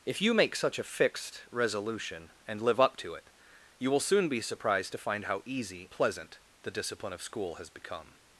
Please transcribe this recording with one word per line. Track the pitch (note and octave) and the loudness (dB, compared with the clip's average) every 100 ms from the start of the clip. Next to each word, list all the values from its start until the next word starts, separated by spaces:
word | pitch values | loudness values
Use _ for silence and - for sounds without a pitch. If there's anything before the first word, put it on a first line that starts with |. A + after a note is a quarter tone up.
If | - B2+ | -4 2
you | G#3 | 4
make | A3 C#3+ | 6 4
such | - D3 - | 2 0 -2
a | |
fixed | A2 - C#3 - - - - | -8 2 2 2 -10 -12 -8
resolution, | A#2+ A#2 G#2 G#2+ A2 - E2 E2 - - | 0 0 0 -4 -4 -6 -10 -14 -16 -10
and | G#2+ | 0
live | A#2 A#2 | 2 6
up | C3 - | 4 4
to | F2+ | -10
it, | D#2 - - - - - _ | -10 -14 -20 -20 -20 -20 _
you | B2+ | 2
will | C#3 | 2
soon | - G3+ E3+ | 4 4 4
be | A#2+ | 0
surprised | - A2+ A2+ G2 F#2 | -2 -2 2 2 0
to | A2+ | -6
find | - G#2 | -2 -2
how | F#2+ G2 | -2 -4
easy | A#2+ C3 G#2 F2+ F#2 | -4 -6 -6 -10 -14
pleasant | - B2+ F2 D#2+ - _ _ | 0 0 0 -12 -18 _ _
the | A2 | -8
discipline | G#2 - - G#2 | -6 -6 -8 -8
of | F2 | -8
school | - A#2 F#2 D#2 | -8 -6 -6 -6
has | E2 | -12
become. | - - E2+ D#2+ - _ | -14 -12 -12 -12 -20 _